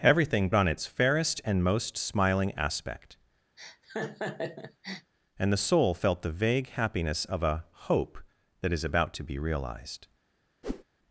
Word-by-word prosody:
Everything 135 - +5
on 100 -3 +6
its 80 -4 -1
fairest 155 +5 +2
and 95 -5 +1
most 110 +6 0
smiling 95 -1 +2
aspect, 75 -1 -5 2.2
and 100 +2 +1
the - - +4
soul 145 - +4
felt 90 -1 0
the 85 - -3
vague 115 +9 +1
happiness 90 -10 -1
of - - -5
a 80 +2 0
hope - - -1 0.4
that 90 -2 0
is 85 - -1
about - - +1
to - - -7
be 70 - -8
realized. 70 -5 -6
95 Hz, 130 wpm, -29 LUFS, 85-115 Hz, 2.2 s, on